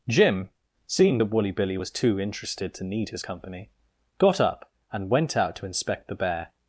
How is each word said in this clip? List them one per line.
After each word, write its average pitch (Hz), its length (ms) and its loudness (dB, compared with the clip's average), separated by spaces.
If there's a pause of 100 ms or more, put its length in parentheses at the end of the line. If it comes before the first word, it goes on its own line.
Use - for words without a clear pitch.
Jim, 113 400 2 (380)
seeing 185 320 4
that 107 120 2
Woolly 104 220 2
Billy 95 260 -2
was 92 140 -6
too 104 300 2
interested 101 540 -6
to - 100 -10
need 101 260 -4
his 110 140 -10
company, 92 500 -12 (480)
got 190 220 4
up - 300 0 (200)
and 98 200 -6
went 143 260 2
out 92 200 0
to 98 100 -10
inspect - 420 -6
the 101 60 -8
bear. 85 360 -4 (180)